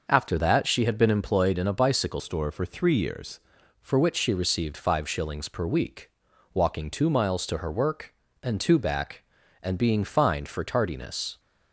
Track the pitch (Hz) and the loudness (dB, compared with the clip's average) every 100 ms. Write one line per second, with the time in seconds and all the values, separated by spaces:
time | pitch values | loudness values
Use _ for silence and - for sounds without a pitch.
0 | - 135 - 85 85 117 - - 117 110 | 4 2 2 0 4 2 2 0 0 4
1 | 113 104 98 98 92 90 92 92 131 139 | 4 4 2 2 4 2 0 2 2 2
2 | - 78 - 82 76 - 92 - 175 135 | -2 -4 -4 -4 -4 -4 -8 0 2 2
3 | 69 50 - - _ _ _ _ - 135 | 0 -4 -12 -18 _ _ _ _ 0 2
4 | 165 - - 92 90 - 78 73 - 78 | 2 0 -2 0 0 -2 -4 -2 0 0
5 | 76 - 78 76 - - 87 151 - - | -2 -4 -4 -6 -8 -6 -2 -2 -2 -8
6 | - _ _ _ _ 92 85 - 76 - | -20 _ _ _ _ 0 0 0 -8 -2
7 | 165 139 101 92 - 78 82 82 147 - | 0 2 0 -2 -4 -4 -4 -2 -2 -4
8 | - _ _ _ 127 104 - 165 95 71 | -16 _ _ _ -4 -2 2 2 2 -2
9 | 71 - _ _ _ _ 92 92 120 107 | -4 -10 _ _ _ _ -4 0 2 2
10 | 95 - 135 73 71 - 82 123 98 67 | 2 2 2 0 -6 -8 -2 -2 -2 -4
11 | 62 - - - _ _ _ | -10 -8 -10 -12 _ _ _